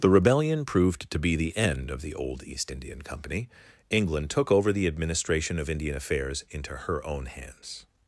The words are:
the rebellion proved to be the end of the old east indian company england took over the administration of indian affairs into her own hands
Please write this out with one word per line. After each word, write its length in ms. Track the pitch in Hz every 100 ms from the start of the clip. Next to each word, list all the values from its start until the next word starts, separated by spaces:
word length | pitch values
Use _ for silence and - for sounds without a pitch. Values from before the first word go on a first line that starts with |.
the 80 | 95
rebellion 560 | 95 98 139 156 156
proved 460 | 139 - 90 87 -
to 80 | -
be 160 | 85
the 200 | 80 80
end 360 | 104 107 65 65
of 100 | 65
the 140 | 76
old 260 | - 65 64
east 300 | - 67 -
indian 320 | 67 - -
company 480 | - 78 - 87 123 - - _ _
england 400 | 107 98 76 76
took 180 | - 139
over 220 | 101 104
the 160 | 101 90
administration 720 | 78 80 82 - 80 - 85
of 100 | 73
indian 280 | 76 76 69
affairs 480 | - 71 67 69 -
into 220 | 73 69
her 320 | 69 - 76
own 200 | - 71
hands 600 | 65 - - - - - _ _